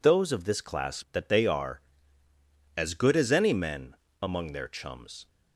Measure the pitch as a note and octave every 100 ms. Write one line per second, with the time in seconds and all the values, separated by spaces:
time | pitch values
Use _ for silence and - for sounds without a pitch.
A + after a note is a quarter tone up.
0 | C#3+ F#3 F3+ A2+ F2 G#2 - D#2 C#2 -
1 | - F#2 - G#2+ A2 D2+ C2+ - _ _
2 | _ _ _ _ _ _ _ - D#2+ E2+
3 | B2+ D#3 A#2 D#3 G#3+ G#2+ E2 C#2+ C2 -
4 | _ _ F#2 F2+ E2 C#2+ B1+ - - B1+
5 | A1+ - - _ _